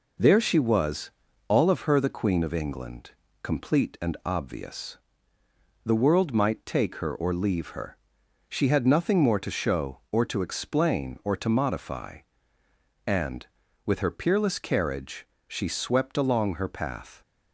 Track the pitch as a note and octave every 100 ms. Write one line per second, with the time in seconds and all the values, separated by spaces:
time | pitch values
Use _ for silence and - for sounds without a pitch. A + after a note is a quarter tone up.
0 | _ - - G#3 - E3 A#2 G#2+ D2+ D#2
1 | - _ _ _ _ A2 E3+ F3 - C#3+
2 | C3 - A2 F2+ D#2+ E2 D2+ B1+ B1 A#1+
3 | - _ _ _ - - - D3 A2+ -
4 | E2+ D#2+ - F#2 C2 A#1 G1+ - - -
5 | _ _ _ _ _ _ _ _ A2 A2+
6 | C3+ F3 F3 A2+ G#2 A2 - D3+ G2 -
7 | E2 C2+ F2 F2 G2+ F2 D#2+ - - -
8 | _ _ _ _ _ - C3+ C#3+ B2 D3+
9 | E3+ F#3+ C3+ G#2 - - A#2+ F2 C#2 C2+
10 | _ A2 A#2 G#2 F2+ - - D3 E3 F#2+
11 | C2 - G2+ G2 A#2 A2+ C#3 E2 - C2
12 | G1+ - _ _ _ _ _ _ _ _
13 | - G2 C#2+ B1+ - _ _ _ - G2
14 | F#2 - E3+ G3+ G#3 - - B2 D#2 C2+
15 | C2+ - - _ _ - F#2 - - B2
16 | C3 - C3 A#2+ G#2 F2 F#2+ - D2+ A1+
17 | - - _ _ _